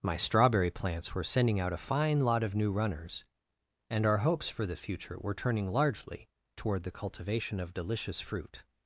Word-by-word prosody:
My - - -1
strawberry 110 -6 +6
plants 85 -2 -3
were 95 - -3
sending 115 +2 +4
out 90 -1 -1
a - - -3
fine 150 - +1
lot 115 -3 +3
of 105 -3 -2
new 105 -1 +1
runners, 95 -5 -3 0.6
and 110 -1 -1
our 105 0 +4
hopes 160 +7 +2
for 110 - -3
the 90 -3 -5
future 80 - -7
were 100 -1 -4
turning 110 -4 -1
largely 140 +8 -1 0.3
toward 100 -4 -2
the 90 - -7
cultivation 105 +2 -4
of 90 -1 -7
delicious 95 +5 -2
fruit. - - -7
105 Hz, 185 wpm, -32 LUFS, 90-115 Hz, 0.6 s, strawberry